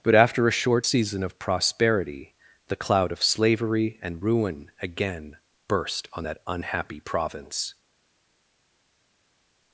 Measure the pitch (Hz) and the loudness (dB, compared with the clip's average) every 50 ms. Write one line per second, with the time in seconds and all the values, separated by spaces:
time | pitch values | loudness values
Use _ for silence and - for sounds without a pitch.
0 | - 113 110 107 117 120 - - 117 117 - - - 131 120 120 - - - 127 | 4 8 8 8 8 8 4 2 2 2 2 2 2 2 2 2 2 2 0 0
1 | 110 101 101 95 95 90 - _ - - 92 90 - - - - 117 113 113 101 | 0 0 -2 -4 -4 -6 -6 _ -4 -2 -2 0 0 -2 0 2 2 4 4 2
2 | 85 73 71 69 - - _ _ _ - _ _ _ _ 98 _ - - 104 95 | -2 -4 -8 -12 -16 -18 _ _ _ -20 _ _ _ _ -8 _ 0 2 2 2
3 | 92 85 85 - - - - - 110 110 113 107 117 110 110 110 110 110 113 _ | 2 0 -2 -2 0 -2 2 2 2 2 2 2 0 0 0 0 0 -2 -4 _
4 | - 90 85 82 95 110 117 117 110 95 80 71 73 - _ _ 101 92 87 - | -10 -10 -8 -4 0 0 2 2 0 -2 -4 -8 -14 -20 _ _ -10 -10 -4 -4
5 | 104 98 92 82 76 73 71 _ _ _ _ _ _ - 104 90 80 - - - | -4 -4 -4 -8 -12 -16 -18 _ _ _ _ _ _ -2 -2 -2 -2 -4 -8 -10
6 | - - - 87 80 78 78 - _ - 90 87 85 - - 87 82 - 78 73 | -10 -12 -12 -8 -8 -8 -8 -8 _ -8 -6 -6 -6 -6 -6 -6 -6 -8 -12 -14
7 | _ - - 85 80 73 - 76 69 71 - - - - - _ _ _ _ _ | _ -6 -4 -4 -4 -4 -8 -12 -14 -10 -10 -10 -10 -10 -12 _ _ _ _ _
8 | _ _ _ _ _ _ _ _ _ _ _ _ _ _ _ _ _ _ _ _ | _ _ _ _ _ _ _ _ _ _ _ _ _ _ _ _ _ _ _ _
9 | _ _ _ _ _ _ _ _ _ _ _ _ _ _ | _ _ _ _ _ _ _ _ _ _ _ _ _ _